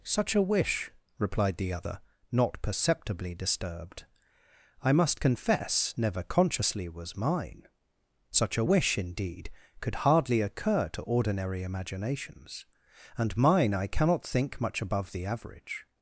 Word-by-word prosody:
"Such 210 Hz, +1 st, +1 dB
a 205 Hz, -, +5 dB
wish," 195 Hz, -2 st, +1 dB, 0.3 s
replied 100 Hz, -2 st, 0 dB
the 95 Hz, -1 st, -3 dB
other, 90 Hz, -, -7 dB, 0.3 s
not 120 Hz, 0 st, +1 dB
perceptibly 105 Hz, -, -1 dB
disturbed, 85 Hz, -2 st, -3 dB, 0.8 s
"I 135 Hz, -, +4 dB
must 165 Hz, 0 st, +4 dB
confess, 125 Hz, -6 st, +2 dB
never 100 Hz, -6 st, -1 dB
consciously 115 Hz, -, +2 dB
was 85 Hz, 0 st, -11 dB
mine. -, -, -3 dB, 0.6 s
Such -, -, +3 dB
a 115 Hz, -, +2 dB
wish, 185 Hz, -, +4 dB
indeed, 90 Hz, -1 st, -6 dB, 0.3 s
could -, -, -4 dB
hardly 135 Hz, -6 st, +4 dB
occur 190 Hz, -, 0 dB
to -, -, -8 dB
ordinary 100 Hz, -6 st, -1 dB
imaginations, 95 Hz, +7 st, -7 dB, 0.5 s
and 110 Hz, -3 st, -2 dB
mine 145 Hz, -, +5 dB
I 100 Hz, 0 st, -1 dB
cannot 160 Hz, -, +2 dB
think 130 Hz, +2 st, -2 dB
much 115 Hz, -, -2 dB
above 100 Hz, -1 st, -3 dB
the 90 Hz, -1 st, -6 dB
average." 115 Hz, +2 st, -8 dB
105 Hz, 130 wpm, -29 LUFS, 95-140 Hz, 0.8 s, a